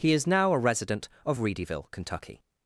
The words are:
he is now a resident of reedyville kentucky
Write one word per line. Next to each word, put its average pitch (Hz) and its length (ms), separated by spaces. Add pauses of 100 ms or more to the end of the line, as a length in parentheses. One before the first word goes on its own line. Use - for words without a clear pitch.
he 160 120
is 147 120
now 190 260
a 156 60
resident 110 520 (160)
of 143 140
reedyville 90 540
kentucky - 520 (220)